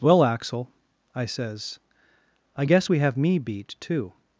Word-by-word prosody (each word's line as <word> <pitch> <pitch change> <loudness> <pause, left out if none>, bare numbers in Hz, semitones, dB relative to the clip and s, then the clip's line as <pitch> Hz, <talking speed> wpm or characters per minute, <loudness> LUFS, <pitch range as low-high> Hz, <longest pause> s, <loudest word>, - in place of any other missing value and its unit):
"Well, 170 +3 +8
Axel," 120 0 -1 0.5
I 125 -1 -3
says, 110 -3 -7 0.8
"I 140 - 0
guess 180 +6 +5
we 180 -4 +4
have 145 -2 +2
me 170 +7 +3
beat, 110 -8 -9
too. 140 - -4
135 Hz, 150 wpm, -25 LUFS, 115-165 Hz, 0.8 s, Well